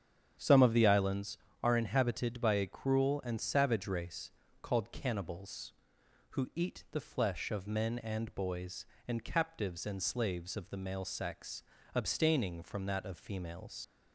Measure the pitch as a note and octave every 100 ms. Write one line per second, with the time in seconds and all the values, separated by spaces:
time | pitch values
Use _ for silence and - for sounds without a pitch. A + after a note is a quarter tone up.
0 | _ _ _ - - C3+ B2+ A#2 G#2+ G2+
1 | G2 G2 G2 - - _ A#2 A#2 G#2+ C3
2 | B2 A2+ A#2+ A#2+ A#2+ G#2 G2 - C3+ C3+
3 | C3+ C#3+ A#2+ A2+ - C#3+ C#3 A2 - F2+
4 | E2+ - - _ _ _ - A#2+ A2 -
5 | C3 G#2+ F2+ F2 G2 - - _ _ _
6 | _ _ _ - E3 - F3 - - D3+
7 | - - G#2+ F2+ - G#2 F#2+ G#2+ A2+ A#2+
8 | A2+ A2 A2+ - F#2+ F2+ F2+ - - -
9 | - A#2+ - E3+ D#3+ - G2 E2+ G#2+ G2
10 | - B2 A2 F2+ F2 - F2+ F#2+ F#2+ F#2+
11 | F#2+ - F2+ E2+ - - _ - - B2
12 | G2+ - D#3+ D#3 F#2+ E2+ - G2+ G2 G2
13 | G2 F2+ - G2 F2 E2+ - - - _
14 | _